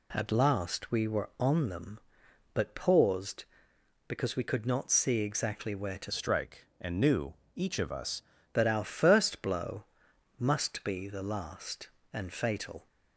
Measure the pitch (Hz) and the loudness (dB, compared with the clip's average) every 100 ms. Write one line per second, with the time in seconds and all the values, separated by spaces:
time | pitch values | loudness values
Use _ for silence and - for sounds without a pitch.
0 | _ - 104 110 143 117 87 - - 117 | _ -4 0 4 4 4 0 -6 -2 0
1 | 110 107 - - 127 165 127 85 85 104 | 2 0 -2 0 2 2 0 -4 -10 -14
2 | _ _ - _ _ - 104 - - 180 | _ _ -20 _ _ -2 -2 0 6 6
3 | 110 95 98 - - - _ _ _ _ | 6 2 -4 -12 -16 -20 _ _ _ _
4 | _ 120 123 - 120 123 113 127 - - | _ -4 -2 -2 -2 -2 0 -2 0 0
5 | - 117 104 104 110 104 110 101 98 92 | 2 0 0 -2 -4 -4 -6 -4 -4 -6
6 | - 90 - 90 67 - _ _ 90 87 | -6 -6 0 0 0 -14 _ _ -4 2
7 | 143 107 69 - _ - 185 - 76 69 | 4 4 -2 -10 _ -6 -4 -2 -4 -4
8 | 62 - _ _ _ 120 110 110 101 - | -8 -10 _ _ _ 0 2 0 -4 2
9 | 160 214 - - 104 87 92 101 - _ | 6 6 4 -4 -2 -2 -4 -8 -14 _
10 | _ _ _ _ 123 147 - - - 92 | _ _ _ _ 0 0 -2 -4 -4 -4
11 | 98 98 95 104 82 87 - - - _ | -6 -6 -4 -4 -6 -10 -12 -12 -14 _
12 | _ 117 90 - 120 104 - 80 _ _ | _ -8 -8 -4 -4 -2 -6 -12 _ _
13 | _ | _